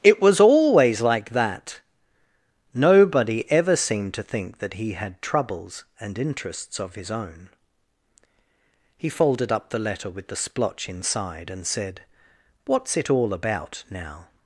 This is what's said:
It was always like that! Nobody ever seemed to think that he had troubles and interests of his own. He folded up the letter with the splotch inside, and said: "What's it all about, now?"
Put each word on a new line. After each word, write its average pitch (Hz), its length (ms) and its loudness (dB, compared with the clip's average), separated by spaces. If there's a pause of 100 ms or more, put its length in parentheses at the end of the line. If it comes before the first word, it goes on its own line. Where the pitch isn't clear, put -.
It 208 160 8
was 190 200 4
always 208 600 6
like 117 300 0
that! 113 500 -4 (920)
Nobody 143 760 4
ever 170 240 4
seemed 101 400 -4
to 107 80 -8
think 95 340 -8
that 98 160 -8
he 104 200 -6
had 92 280 -10
troubles 95 640 -6 (140)
and 101 180 -10
interests - 640 -8
of 92 160 -10
his 98 160 -12
own. 92 380 -10 (1500)
He 160 120 -6
folded 127 420 0
up 110 180 -4
the 117 100 -4
letter 107 300 -6
with 92 180 -12
the 101 80 -10
splotch - 540 -4
inside, 90 600 -8
and 92 160 -10
said: 95 340 -8 (640)
"What's 262 320 -2
it 147 140 -2
all 123 200 2
about, 95 600 -6
now?" 85 380 -14 (160)